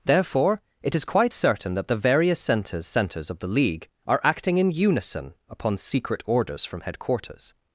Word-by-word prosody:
Therefore, 190 +3 +3 0.2
it 165 - -1
is 155 - +2
quite 240 0 +2
certain 100 - +2
that 95 0 -4
the 120 - +1
various 150 +10 +3
centres 95 -6 0
centres 85 -9 -1
of 90 -2 -9
the 90 - -6
League 95 - 0 0.2
are - - +2
acting 180 -1 +2
in 185 0 +4
unison 165 - 0 0.2
upon 110 -3 -3
secret 95 - -1
orders 70 - 0
from - - -7
headquarters. - - -5
115 Hz, 170 wpm, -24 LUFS, -, 0.2 s, in